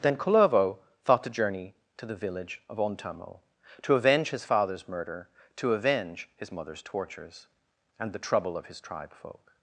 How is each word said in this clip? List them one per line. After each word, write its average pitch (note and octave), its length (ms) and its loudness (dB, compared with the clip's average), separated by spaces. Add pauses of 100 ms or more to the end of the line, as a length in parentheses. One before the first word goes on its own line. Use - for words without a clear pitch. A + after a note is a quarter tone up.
Then C#3+ 160 4
Kullervo C#3 600 4 (260)
thought B2+ 200 6
to C3 60 -8
journey G2 460 -4 (220)
To A#2 100 -14
the G#2+ 80 -8
village F#2 540 -8
of G#2+ 80 -8
Untamo, F#2 640 -4 (440)
To D3 100 6
avenge C3+ 380 6
his C3 140 -8
father's F#2+ 420 0
murder, F2 420 -8 (280)
To A#2+ 160 0
avenge G#2 640 -2
his G2 160 -12
mother's D#2 300 -10
tortures, E2+ 680 -10 (500)
And A2 140 -6
the G2 60 -10
trouble F#2 380 0
of D#2 100 -8
his - 140 -18
tribe D2+ 320 -12
folk. - 500 -18